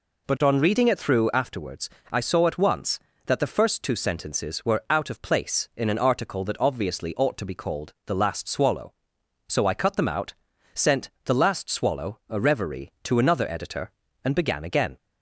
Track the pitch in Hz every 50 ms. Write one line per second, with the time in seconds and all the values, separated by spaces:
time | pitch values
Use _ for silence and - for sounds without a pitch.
0 | _ _ _ _ _ - 135 - 147 139 139 139 143 180 208 247 240 240 202 -
1 | - - 135 117 110 110 - 127 127 - - 95 76 65 67 - - - - _
2 | _ - - 123 123 - - 170 170 165 - - 190 185 104 71 - - - -
3 | _ _ _ _ _ - 127 - 151 127 - - 220 220 - - - - 120 -
4 | - 101 87 82 - 78 73 - 82 78 78 - - 113 110 104 _ _ 151 156
5 | 151 - 113 _ - - 165 107 69 - - - - _ _ - 117 107 104 -
6 | 123 131 123 - 117 - - 95 98 101 104 - - 143 131 120 104 90 - -
7 | - 85 82 - 135 123 - - 104 92 92 - - 95 78 73 76 - _ _
8 | _ - 98 92 104 101 - - - - - - 139 131 - 67 - - _ _
9 | _ _ _ _ _ _ _ _ _ - - - 107 95 95 - - 196 - -
10 | 165 101 76 87 - - - _ _ _ _ _ _ _ _ - - 151 139 127
11 | - - _ _ _ - 127 123 160 196 185 - - - - - - 104 80 69
12 | 76 95 113 _ _ _ 113 104 107 143 151 117 98 78 67 65 69 - _ _
13 | _ - 127 120 120 156 170 131 110 - 82 80 82 - - 71 85 - _ _
14 | _ _ _ _ _ 131 139 180 160 120 78 73 76 87 - 147 123 78 67 _
15 | _ _ _ _